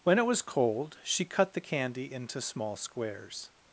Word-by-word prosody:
When 180 +2 +7
it 240 - +6
was 245 -1 +4
cold 130 +4 +1
she 185 - +2
cut 195 +2 +3
the 180 - -3
candy 130 -7 -2
into 130 0 -7
small 105 -3 -3
squares. 110 -4 -6
135 Hz, 175 wpm, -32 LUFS, 120-180 Hz, -, When